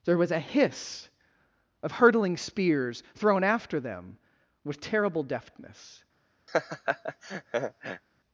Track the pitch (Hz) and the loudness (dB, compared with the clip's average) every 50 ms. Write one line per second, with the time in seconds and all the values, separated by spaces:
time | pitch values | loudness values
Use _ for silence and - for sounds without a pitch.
0 | _ 170 175 170 175 156 165 165 139 - - 285 269 165 - - - - - - | _ 2 4 4 4 2 0 -4 -4 0 2 4 4 4 2 -6 -14 -14 -14 -16
1 | - - _ _ _ _ _ _ _ _ _ _ _ _ _ _ - 156 - - | -18 -20 _ _ _ _ _ _ _ _ _ _ _ _ _ _ -8 -8 2 6
2 | 247 233 220 233 208 185 175 - - - - 214 190 175 156 139 127 120 117 - | 6 6 8 6 2 0 -2 -4 -6 -8 -2 0 2 2 2 2 0 -4 -6 -10
3 | - - _ - 208 214 196 190 190 196 220 226 - - - 151 123 120 98 90 | -16 -20 _ 0 2 2 2 4 2 0 0 -2 -4 -6 -6 -6 -6 -6 -10 -10
4 | 90 95 110 _ _ _ _ _ _ _ _ _ _ 143 143 147 - - 214 214 | -12 -16 -20 _ _ _ _ _ _ _ _ _ _ -10 -10 -10 -6 -4 -2 0
5 | 208 202 160 160 143 123 131 117 - - _ - - - - - - - - - | 0 0 -2 -4 -4 -4 -6 -8 -8 -14 _ -20 -20 -20 -20 -20 -20 -20 -20 -20
6 | _ _ _ _ _ _ _ _ _ - - 160 - - 156 - _ - - - | _ _ _ _ _ _ _ _ _ -2 -2 -2 -2 -2 -16 -8 _ -6 -6 -4
7 | _ - - _ - - 196 165 - _ - 117 139 110 _ _ - 120 92 90 | _ -14 -14 _ -16 -14 -14 -14 -12 _ -4 -4 -4 -4 _ _ -14 -14 -14 -14
8 | _ _ _ _ _ _ | _ _ _ _ _ _